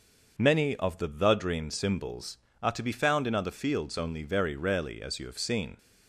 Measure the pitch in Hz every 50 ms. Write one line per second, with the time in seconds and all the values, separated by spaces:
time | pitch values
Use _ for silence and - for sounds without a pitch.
0 | _ _ _ _ - - _ - 110 139 156 160 151 143 123 - - 95 85 -
1 | 90 78 73 73 92 107 110 104 92 90 85 80 78 76 - - - 98 98 85
2 | - 60 60 62 - - - _ _ _ _ _ - 117 113 - 117 123 113 -
3 | 151 147 151 151 135 120 113 104 95 90 - - - 143 147 101 78 73 - 87
4 | 82 82 82 78 76 73 92 98 95 80 71 69 78 95 98 90 78 65 57 53
5 | 52 65 65 - 67 62 62 - - - 120 113 82 58 50 - _ _ _ _
6 | _